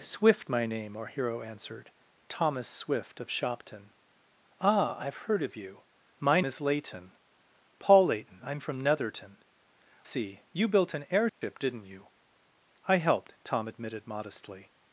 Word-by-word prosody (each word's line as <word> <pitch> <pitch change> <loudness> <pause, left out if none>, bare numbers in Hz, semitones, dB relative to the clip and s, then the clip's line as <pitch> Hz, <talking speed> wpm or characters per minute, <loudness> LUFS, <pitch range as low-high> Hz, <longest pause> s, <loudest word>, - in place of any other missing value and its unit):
"Swift 215 -3 +4
my 120 -2 +1
name," 110 -2 -6
our 110 - -7
hero 120 -5 -3
answered. 110 -2 -11 0.4
"Thomas 140 -8 0
Swift, - - -1
of - - -9
Shopton." 105 -4 -4 0.7
"Ah, 200 +1 +4
I've 140 +9 -8
heard 210 -2 +2
of - - -4
you. 95 -3 -13 0.4
My 145 +5 +5
is 135 +1 -3
Layton 140 -11 -2 0.7
Paul 195 -1 +9
Layton. 105 - -3
I'm 140 +3 -6
from 135 -2 -6
Netherton. 130 -8 -1 0.6
See, 100 -1 -5
you 210 +7 +2
built 195 -4 +4
an 145 -2 -5
airship, 210 +5 0
didn't 125 -6 -3
you?" 95 +1 -18 0.8
"I 190 - +6
helped," 165 -2 +1
Tom 110 -1 -2
admitted 110 -1 -9
modestly. 105 -2 -9
125 Hz, 140 wpm, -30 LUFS, 105-155 Hz, 0.8 s, Paul